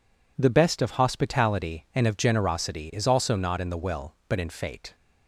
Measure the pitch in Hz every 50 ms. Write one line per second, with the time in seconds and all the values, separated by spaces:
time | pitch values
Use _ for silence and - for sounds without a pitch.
0 | _ _ _ _ _ _ _ - 131 135 110 147 165 170 - - 135 110 - -
1 | 127 127 - - 139 - - 131 117 110 104 95 87 82 82 82 _ _ _ 131
2 | 117 113 104 - - 123 113 110 98 92 - - - - - 80 76 80 - 104
3 | 98 135 127 131 - - 117 95 92 90 90 90 92 90 87 85 82 95 82 71
4 | - 90 _ _ _ _ - 90 87 80 - - - 80 62 - - - _ _
5 | _ _ _ _ _